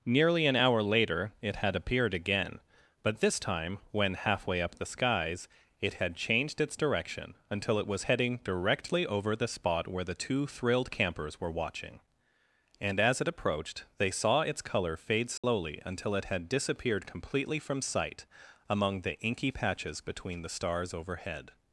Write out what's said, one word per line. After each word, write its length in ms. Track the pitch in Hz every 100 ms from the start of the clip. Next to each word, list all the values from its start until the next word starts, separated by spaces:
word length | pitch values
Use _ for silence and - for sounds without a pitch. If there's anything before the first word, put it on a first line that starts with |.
Nearly 420 | - 127 160 170 151
an 80 |
hour 260 | 127 127 113
later 520 | 104 113 107 82 107 -
it 160 | 107 -
had 180 | 104
appeared 400 | 95 - 123 117
again; 440 | 90 87 98 82 - _ _ _ _
but 160 | 110 107
this 200 | 202 -
time, 380 | - 85 80 98 -
when 240 | 107 98
halfway 440 | 90 110 98 - 90
up 160 | 87
the 100 | -
skies, 640 | - - 127 104 80 90 - - _ _
it 160 | 98
had 200 | - 90
changed 440 | 85 - 113 147 -
its 160 | 151
direction 600 | - 151 92 - - 80 - _
until 280 | 104 - 107
it 60 |
was 200 | 101 98
heading 360 | - 123 123 120
directly 600 | - 92 95 143 - 175
over 300 | 180 101 104
the 140 | 110 95
spot 400 | - 87 85 -
where 160 | 90
the 140 | 90 90
two 280 | - 135 143
thrilled 460 | - 120 123 127
campers 480 | - 101 - 76 -
were 100 | 87
watching; 480 | 82 80 - - - _ _ _ _ _ _ _ _
and 220 | 101 95
as 200 | 113 131
it 60 | -
approached 560 | - 98 78 80 - - _
they 140 | 98
saw 320 | - 110 139
its 180 | 151 147
color 340 | - 107 87
fade 360 | 80 - 110 123
slowly 500 | - 123 113 80 73
until 300 | - 95 110
it 100 | 101
had 220 | - 95 85
disappeared 580 | 131 - 143 127 101
completely 540 | - 92 - 139 135 151
from 220 | - 135
sight 440 | - 104 78 - - - - - -
among 320 | 101 98 95
the 180 | 95 78
inky 320 | 110 120 135
patches 500 | - 107 90 - 78
between 420 | - - 95 87
the 120 | 85
stars 400 | - 90 85 90
overhead. 560 | 87 85 87 92 76 64 _ _